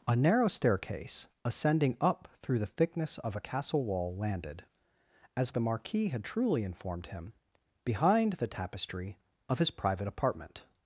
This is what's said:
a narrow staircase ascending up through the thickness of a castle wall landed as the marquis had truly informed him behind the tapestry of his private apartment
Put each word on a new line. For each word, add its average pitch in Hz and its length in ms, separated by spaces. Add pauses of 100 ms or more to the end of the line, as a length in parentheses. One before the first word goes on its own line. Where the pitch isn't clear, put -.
a 120 80
narrow 190 320
staircase - 800 (180)
ascending 147 560
up - 260 (140)
through 127 180
the 104 60
thickness - 540
of 104 160
a 104 60
castle 139 420
wall 90 320
landed 90 500 (720)
as 131 140
the - 80
marquis 117 500
had 120 140
truly 214 400
informed 90 440
him 90 260 (520)
behind 190 480
the 120 140
tapestry 92 680 (300)
of 127 120
his 170 120
private 98 360
apartment - 580 (200)